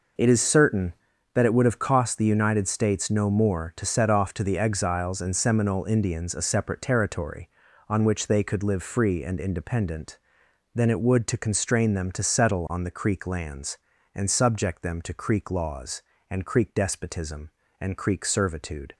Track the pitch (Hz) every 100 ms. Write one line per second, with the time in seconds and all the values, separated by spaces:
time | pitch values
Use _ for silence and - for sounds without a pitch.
0 | _ - 120 120 - 156 147 101 90 -
1 | _ _ _ - 117 120 123 - - 131
2 | 120 - 107 107 107 107 98 - 107 98
3 | - 107 104 104 110 85 82 - 98 -
4 | 110 104 95 - 98 92 110 101 95 90
5 | 90 92 90 92 123 110 101 95 92 110
6 | 98 82 87 - - 107 - 92 - 123
7 | 101 - 76 - 85 _ _ _ - 107
8 | 107 107 - 107 98 104 101 95 - -
9 | 107 87 65 90 92 85 - 120 92 80
10 | 73 - _ _ _ _ _ 117 117 110
11 | 117 123 110 117 110 101 - 117 113 98
12 | 92 - 98 - 113 95 78 87 87 -
13 | 110 95 90 90 80 69 73 - _ _
14 | _ - 101 - 123 107 101 - 87 85
15 | - 87 - 107 - 90 80 67 64 -
16 | _ _ _ 95 90 123 - - 95 -
17 | 85 - 78 76 78 _ _ _ 95 92
18 | - 92 - - 95 80 - 76 69